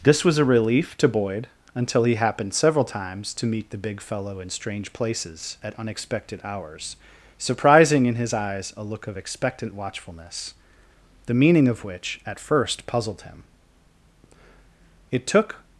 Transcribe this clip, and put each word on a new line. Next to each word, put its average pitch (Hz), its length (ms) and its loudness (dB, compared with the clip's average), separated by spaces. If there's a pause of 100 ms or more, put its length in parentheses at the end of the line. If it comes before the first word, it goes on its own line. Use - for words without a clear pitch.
This 143 220 4
was 156 140 4
a 147 60 4
relief 120 520 2
to 151 100 6
Boyd, 107 400 -2 (280)
until 120 300 0
he 120 100 4
happened 107 400 -2
several 151 300 2
times 98 500 -10
to - 120 -6
meet 110 240 -4
the 104 80 -10
big 104 220 -8
fellow 101 400 -8
in 90 80 -12
strange 101 460 -8
places 110 680 -6
at 107 160 -12
unexpected 107 640 -8
hours, 90 540 -12 (420)
surprising 147 680 6
in 120 100 0
his 117 160 -4
eyes 101 460 -6
a 104 40 -12
look 107 260 -10
of 98 100 -10
expectant 104 580 -6
watchfulness, 92 800 -12 (720)
the 120 60 0
meaning 143 360 6
of 110 160 -4
which - 400 -10
at 104 120 -10
first - 480 -2
puzzled 110 360 -4
him. 85 220 -20 (1700)
It 127 140 -2
took - 340 2 (200)